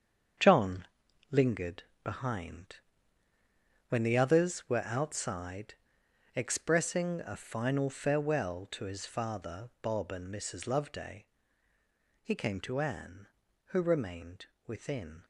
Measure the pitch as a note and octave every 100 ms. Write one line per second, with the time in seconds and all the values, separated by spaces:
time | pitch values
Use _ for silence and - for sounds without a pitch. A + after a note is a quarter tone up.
0 | _ _ _ _ G3 D#3+ F#2+ F#2 - _
1 | _ _ _ C3+ B2+ G2+ F2 E2+ - _
2 | - G2 B2+ G#2+ E2 E2 F#2 - _ _
3 | _ _ _ _ _ _ _ _ _ A#2+
4 | A2+ A#2+ C3 D#3+ F3 - - A#2 G#2 A#2+
5 | D3+ - - F2+ F2+ F#2+ A2 - _ _
6 | _ _ _ - A#2 - - E3 D#3 F3+
7 | F3 E3+ - G#2 - A2+ B2 C#3 C#3 -
8 | C#3+ D3 D3 D3+ F#2+ F2 G2 - G2 G2
9 | - - A2+ G#2 F2 F2 A#2+ _ A2+ A2
10 | F2 F#2 F#2 G2+ - F2+ A#2 C#3 D3 -
11 | E2+ F#2+ - _ _ _ _ _ _ _
12 | _ _ - G#3+ A#2 F#2+ - B2+ D3+ E2
13 | E2 F#2+ G2+ _ _ _ _ F#3 E3+ D#3+
14 | F#2+ F2 E2+ F2+ - _ - G#2+ - C#3
15 | D#2+ E2+